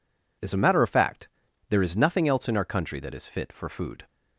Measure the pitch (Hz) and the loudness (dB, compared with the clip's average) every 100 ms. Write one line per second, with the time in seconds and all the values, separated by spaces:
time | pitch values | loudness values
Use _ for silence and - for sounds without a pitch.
0 | _ _ _ _ 95 95 143 185 120 131 | _ _ _ _ -4 2 2 4 4 4
1 | 92 - - _ _ _ _ 104 90 90 | 2 -2 -20 _ _ _ _ 0 2 2
2 | 156 180 156 135 - 107 92 101 82 69 | 2 2 0 0 0 -2 0 -2 -4 -6
3 | 71 65 - - - - 80 - 78 - | -8 -10 -8 -6 -8 -8 -10 -6 -8 -8
4 | - _ _ | -18 _ _